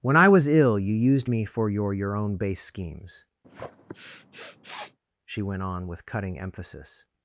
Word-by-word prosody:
"When 135 +4 +2
I 170 +4 +10
was 185 -7 +7
ill 145 -8 +5
you 100 +2 -2
used 125 +2 +2
me 115 -3 0
for 110 +1 -3
your 100 -1 -2
your 100 +1 -4
own 105 -2 -3
base 95 -2 -3
schemes," 90 -1 -9 2.0
she - - -8
went 100 -1 -6
on 90 -1 -7
with 85 0 -13
cutting 95 -5 -7
emphasis. 95 -1 -12
100 Hz, 155 wpm, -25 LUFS, 95-120 Hz, 2.0 s, I